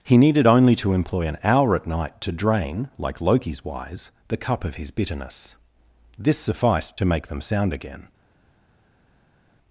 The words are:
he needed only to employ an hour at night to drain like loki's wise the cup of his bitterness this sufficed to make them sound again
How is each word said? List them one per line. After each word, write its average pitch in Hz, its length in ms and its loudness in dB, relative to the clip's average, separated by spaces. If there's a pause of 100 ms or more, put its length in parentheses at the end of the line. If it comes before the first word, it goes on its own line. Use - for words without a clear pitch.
he 123 140 4
needed 143 300 6
only 120 300 8
to 98 180 0
employ 87 340 -2
an 76 160 -6
hour 117 320 2
at - 100 -4
night 82 360 -6
to 98 100 -4
drain 98 680 -2
like 69 240 -8
loki's 85 440 0
wise 69 460 -12 (180)
the 113 80 -4
cup - 260 -6
of 80 120 -6
his 76 160 -10
bitterness 71 640 -6 (640)
this 135 200 0
sufficed - 600 -2
to 98 100 -2
make 82 220 0
them 73 140 -8
sound 101 320 -2
again - 340 -14 (1600)